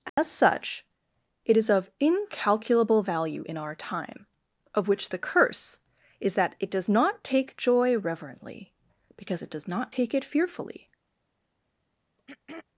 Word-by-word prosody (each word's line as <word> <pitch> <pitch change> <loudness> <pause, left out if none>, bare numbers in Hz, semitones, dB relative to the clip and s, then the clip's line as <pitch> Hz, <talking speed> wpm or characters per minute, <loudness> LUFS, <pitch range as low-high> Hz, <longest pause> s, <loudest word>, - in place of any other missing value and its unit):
As 305 +2 +5
such - - +4 0.6
it 225 -1 +4
is 225 0 +3
of 195 -2 +2
incalculable 230 - +2
value 165 -5 -4
in 160 +1 -9
our 150 0 -8
time, - - -9 0.5
of 210 -1 -1
which 200 0 0
the 185 - -6
curse - - +1 0.4
is 195 -1 -1
that 185 -3 0
it 195 - -5
does 190 0 -2
not 390 - +2
take 265 0 -1
joy 245 0 +3
reverently 165 -5 -10 0.4
because 190 -4 -4
it - - -12
does 155 -1 -5
not 240 +8 -6
take 250 -2 -3
it 270 -1 0
fearfully. 345 +4 -4
220 Hz, 135 wpm, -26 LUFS, 185-260 Hz, 0.6 s, As